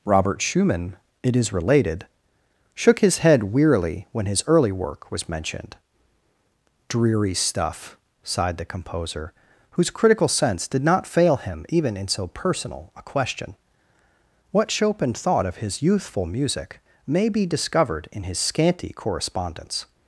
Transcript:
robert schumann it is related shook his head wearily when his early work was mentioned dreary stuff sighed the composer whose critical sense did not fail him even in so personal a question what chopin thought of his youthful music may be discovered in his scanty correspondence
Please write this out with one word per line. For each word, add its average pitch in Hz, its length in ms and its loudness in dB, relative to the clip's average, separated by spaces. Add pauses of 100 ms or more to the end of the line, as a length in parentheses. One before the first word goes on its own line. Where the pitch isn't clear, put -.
robert 98 380 2
schumann 95 540 0 (260)
it 123 140 0
is 123 180 0
related 95 540 2 (640)
shook - 260 4
his 190 180 4
head 151 260 6
wearily 98 680 2
when 107 140 -2
his 98 200 -2
early 151 240 4
work 92 400 -8
was - 160 -6
mentioned - 480 -8 (1120)
dreary 110 460 2
stuff - 640 -4 (260)
sighed 90 360 -2
the 85 60 -8
composer 85 680 -8 (380)
whose - 180 0
critical 220 400 4
sense 110 400 0
did 135 160 -2
not 170 200 2
fail 170 300 4
him 87 320 -10
even 147 300 0
in 98 100 -6
so 95 200 -4
personal - 680 -6
a - 60 -20
question - 560 -6 (920)
what 220 200 0
chopin 202 420 0
thought 127 320 0
of 92 120 -6
his 104 260 -6
youthful 175 420 0
music 113 560 -6 (240)
may 180 220 0
be 208 180 0
discovered 160 680 -2
in - 100 -8
his 90 160 -6
scanty - 540 0
correspondence - 920 -6 (220)